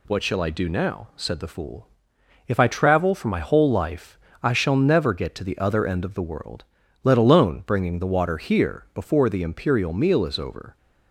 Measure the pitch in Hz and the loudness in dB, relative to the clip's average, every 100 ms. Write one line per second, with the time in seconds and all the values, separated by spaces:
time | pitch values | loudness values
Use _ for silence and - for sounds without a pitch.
0 | - 104 - 98 82 80 87 92 180 - | -4 -4 -2 -2 -2 -2 -4 -2 -4 -6
1 | 110 - - 78 82 - 71 60 - _ | -16 -12 -8 -6 -8 -10 -12 -14 -20 _
2 | _ _ _ _ - 123 120 - 147 156 | _ _ _ _ -2 2 2 4 4 4
3 | 185 190 113 87 80 151 151 107 80 82 | 2 0 -4 -4 2 2 4 2 -2 -8
4 | - _ _ - 123 123 - 135 135 160 | -16 _ _ -6 -2 0 2 2 4 4
5 | 143 87 87 - 92 - 98 107 95 92 | 2 -2 -4 -6 -8 -2 0 0 0 -2
6 | 90 98 85 76 50 60 _ _ _ _ | -4 -6 -6 -8 -12 -16 _ _ _ _
7 | 135 120 113 170 104 69 - 101 90 87 | 2 4 6 6 4 -2 -4 -2 -2 -4
8 | 92 92 87 80 - 208 92 50 - - | -2 0 0 -4 -2 0 0 -4 -12 -14
9 | - 151 123 98 85 85 156 127 87 87 | -2 2 2 0 -4 -4 0 0 0 -2
10 | 170 160 78 - 67 - - _ _ _ | 0 0 -2 -6 -10 -12 -18 _ _ _
11 | _ | _